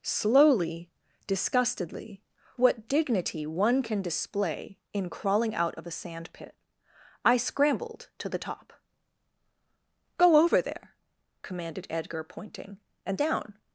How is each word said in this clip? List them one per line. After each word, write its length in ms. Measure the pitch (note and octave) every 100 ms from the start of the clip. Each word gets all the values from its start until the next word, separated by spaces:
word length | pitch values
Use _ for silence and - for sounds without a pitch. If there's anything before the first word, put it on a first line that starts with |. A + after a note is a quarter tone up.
Slowly, 880 | - - G#3+ C4 D4+ A3+ E3 E3 F3 _ _ _ -
disgustedly, 920 | G3 - B3 A#3+ - E3+ - - G3 _ _ _ -
what 300 | B3 - -
dignity 580 | C#4+ D4+ G#3+ - D3+ D3+
one 360 | D#3+ G#3+ C4
can 200 | B3+ G#3
display 760 | E3+ - - G3+ F#3 - D#2+ F#3+ _
in 160 | G3+ F3+
crawling 460 | - G3 G#3 A3+
out 200 | - E3+
of 120 | - E3+
a 60 |
sand 360 | - F3 E3 E3
pit, 220 | - - _ _ _ _ _ - _
I 120 | - B3
scrambled 720 | - - D4 A3+ - - - _
to 100 | -
the 100 | -
top. 340 | - - - - _ _ _ _ _ _ _ _ _ _ _ _ _ -
"Go 200 | F4 D#4
over 240 | E4 F#3+
there," 340 | - - - _ _ _ _ _
commanded 440 | - F3+ E3 E3 -
Edgar 360 | E3 E3 D#3+
pointing, 540 | D#3 - G#3+ - - F#3+ _ _
"and 160 | - F#3+
down." 400 | D4+ F3+ - - _